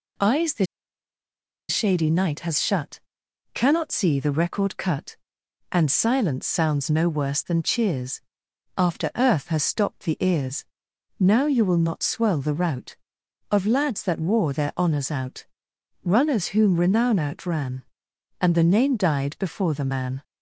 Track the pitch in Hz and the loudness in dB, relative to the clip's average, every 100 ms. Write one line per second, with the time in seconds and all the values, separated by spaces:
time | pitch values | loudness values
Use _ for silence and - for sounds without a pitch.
0 | _ _ 202 285 330 - 190 _ _ _ | _ _ 0 2 -2 -2 -4 _ _ _
1 | _ _ _ _ _ _ - - 208 180 | _ _ _ _ _ _ -8 -2 0 2
2 | 156 165 185 143 170 151 - 185 143 - | 2 2 0 -2 -4 -4 -2 -2 -4 -16
3 | _ _ _ _ _ - 254 320 320 - | _ _ _ _ _ 0 2 2 -2 -2
4 | 180 139 147 143 170 - 196 - 185 160 | 0 0 0 0 -2 -2 -4 -2 -2 -4
5 | - - _ _ _ _ _ 180 151 - | -6 -20 _ _ _ _ _ 0 0 0
6 | 226 262 196 131 - - 160 147 139 156 | 0 0 0 -2 -4 -2 0 0 0 0
7 | 170 151 139 143 - 165 - - 220 135 | 0 0 -2 -4 -2 -2 0 -2 0 -2
8 | 127 - _ _ _ _ _ - 180 - | -6 -10 _ _ _ _ _ -2 -2 0
9 | 156 - 262 160 - 156 - - 202 _ | -6 0 2 2 0 -2 -2 -2 -4 _
10 | - 156 185 170 131 143 - _ _ _ | -4 0 0 0 -2 -8 -14 _ _ _
11 | _ _ 190 226 294 254 190 175 165 - | _ _ 2 4 2 2 2 2 0 -2
12 | - - 226 156 139 151 175 127 - - | -8 -2 0 0 -2 0 -2 -2 -8 -20
13 | _ _ _ _ _ 202 196 254 294 208 | _ _ _ _ _ 0 2 0 0 -4
14 | - 160 160 226 156 139 143 - 175 151 | -4 -2 0 0 0 0 -2 0 0 0
15 | 135 139 131 - - _ _ _ _ _ | -2 -4 -6 -10 -20 _ _ _ _ _
16 | 175 202 311 233 - 208 214 170 175 214 | 0 2 2 0 0 2 4 4 2 2
17 | 247 202 147 151 180 165 131 127 - _ | 2 0 -2 -4 -4 -2 -2 -6 -12 _
18 | _ _ _ _ 180 165 165 202 277 247 | _ _ _ _ 0 4 4 4 2 2
19 | 175 143 143 - 185 - 180 147 135 131 | 0 0 -2 -4 -8 -2 -2 -2 -2 -2
20 | 127 135 _ _ | -4 -6 _ _